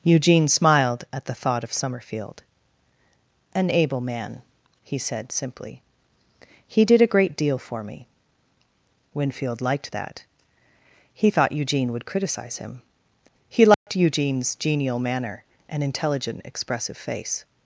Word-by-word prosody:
Eugene 165 -1 +6
smiled 140 -5 +5
at 135 - -8
the 130 - -5
thought 120 -2 -2
of 115 +4 -10
Summerfield. 120 -6 -6 1.1
"An 185 -1 +1
able 155 -7 +2
man," 120 -3 -7 0.4
he - - -6
said - - -5
simply. 60 - -7 0.8
"He 220 - +4
did 235 +1 +8
a 225 - +2
great 195 -6 +3
deal 145 -4 0
for 115 -3 -9
me." 105 - -14 1.1
Winfield 135 -4 -4
liked 135 +3 -2
that. - - -9 0.9
He 215 - +4
thought - - +3
Eugene 140 -3 -1
would 120 0 -7
criticize 195 -11 -4
him. 120 +3 -13 0.7
He 230 - +5
liked 210 -1 +6
Eugene's 140 -7 +1
genial 145 -5 -1
manner 125 0 -4 0.3
and 150 -2 -3
intelligent, 140 -3 -3
expressive - - -5
face. - - -5
135 Hz, 130 wpm, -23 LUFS, 125-160 Hz, 1.1 s, did